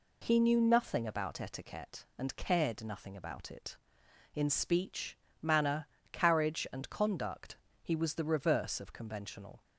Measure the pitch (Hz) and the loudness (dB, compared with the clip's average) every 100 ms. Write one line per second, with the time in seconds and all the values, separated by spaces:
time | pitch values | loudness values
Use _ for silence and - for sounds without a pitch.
0 | _ _ - 233 233 233 226 233 - 127 | _ _ 4 6 6 6 6 4 4 -2
1 | 113 104 95 - 98 - - 82 73 - | -2 -2 -4 -4 -8 -8 -10 -12 -10 -14
2 | - - 131 - - 175 139 110 110 101 | -18 -6 -6 -4 0 2 2 -2 -6 -8
3 | 101 95 82 69 - 62 - - _ _ | -8 -8 -8 -8 -10 -12 -12 -14 _ _
4 | _ - - 147 147 - - 175 185 - | _ -20 -10 -2 0 0 2 0 0 -8
5 | - - _ _ 160 156 147 151 151 _ | -10 -12 _ _ 2 4 4 -2 -6 _
6 | _ - 170 165 156 160 - 131 135 - | _ 2 4 6 2 -2 -6 -8 -8 0
7 | 214 175 107 - - - _ _ - 160 | 0 0 -4 -6 -14 -20 _ _ -2 0
8 | 160 - 151 156 170 127 92 - 101 - | 0 -2 0 2 4 2 0 -6 -8 -8
9 | 113 107 101 - 98 - _ | -6 -6 -6 -10 -12 -16 _